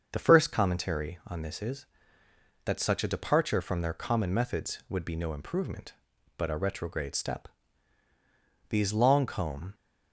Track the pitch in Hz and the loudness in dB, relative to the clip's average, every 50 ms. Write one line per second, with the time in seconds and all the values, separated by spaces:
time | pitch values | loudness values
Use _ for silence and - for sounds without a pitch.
0 | _ _ - - - - 165 160 - - - - 101 92 90 90 - 98 82 76 | _ _ -8 0 8 8 8 8 8 4 2 2 2 2 2 0 -2 -2 -2 -2
1 | 76 76 87 - _ - 90 82 78 78 - - 101 117 135 - - _ _ _ | -2 -6 -8 -12 _ -8 -6 -6 -6 -6 -6 -6 -6 -6 -6 -8 -12 _ _ _
2 | _ _ _ _ _ _ _ _ _ _ _ _ _ - 95 - - - 101 - | _ _ _ _ _ _ _ _ _ _ _ _ _ -4 -2 0 0 0 0 0
3 | - 92 98 90 - - 147 160 156 - - 95 - - 92 87 85 82 80 - | 0 -2 -2 -4 0 2 2 2 2 2 0 -2 0 0 -2 0 0 -2 -4 -4
4 | - - 120 113 104 87 92 110 123 - - 82 76 - - - - _ 101 92 | -2 0 0 2 2 0 0 0 0 0 -2 -4 -4 -6 -10 -10 -8 _ -4 -4
5 | 82 82 82 82 82 80 78 73 71 - - 185 180 123 - - - - - _ | -2 -2 -4 -2 -2 -4 -4 -6 -6 -4 -4 -4 -4 -4 -6 -10 -10 -16 -20 _
6 | _ _ _ _ _ _ _ - 85 78 78 78 95 98 - - 87 82 - 78 | _ _ _ _ _ _ _ -4 -2 -2 -2 0 -2 -2 -2 -4 -8 -4 -4 -4
7 | 73 69 - - - - - - _ - _ _ _ _ _ _ _ _ _ _ | -4 -4 -6 -6 -4 -4 -6 -6 _ -16 _ _ _ _ _ _ _ _ _ _
8 | _ _ _ _ _ _ _ _ _ _ _ _ _ _ 113 107 104 98 104 107 | _ _ _ _ _ _ _ _ _ _ _ _ _ _ 0 0 2 2 2 4
9 | 120 131 139 143 139 - - - 87 78 69 71 82 95 - _ _ _ _ _ | 6 6 6 4 2 0 -2 -2 -2 -2 -2 -6 -8 -10 -10 _ _ _ _ _
10 | _ _ | _ _